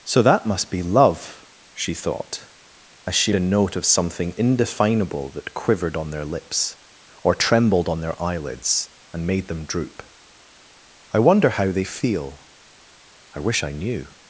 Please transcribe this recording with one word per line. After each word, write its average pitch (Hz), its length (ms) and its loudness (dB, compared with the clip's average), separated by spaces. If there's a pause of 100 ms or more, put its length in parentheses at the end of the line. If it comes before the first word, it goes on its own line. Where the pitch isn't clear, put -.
"So - 200 4
that 143 240 6
must 98 240 -2
be 92 100 -2
love," 90 640 2 (280)
she - 200 -6
thought, - 540 -6 (580)
as 92 80 -4
she - 220 2
a 92 160 2
note 98 260 2
of 87 80 -4
something 87 540 0
indefinable 110 960 0
that 73 200 -10
quivered 87 420 0
on 80 140 -4
their 76 160 -6
lips, - 520 -6 (460)
or 87 120 4
trembled 98 560 2
on 82 100 -2
their 80 200 -6
eyelids 76 680 -4 (240)
and 85 140 -4
made 92 220 0
them 80 180 -6
droop. - 360 -8 (1080)
"I 107 60 2
wonder 165 320 6
how 98 200 0
they 92 140 0
feel! 80 640 -4 (840)
I 73 60 -10
wish 110 220 -2
I 73 100 -6
knew!" 82 420 -6 (160)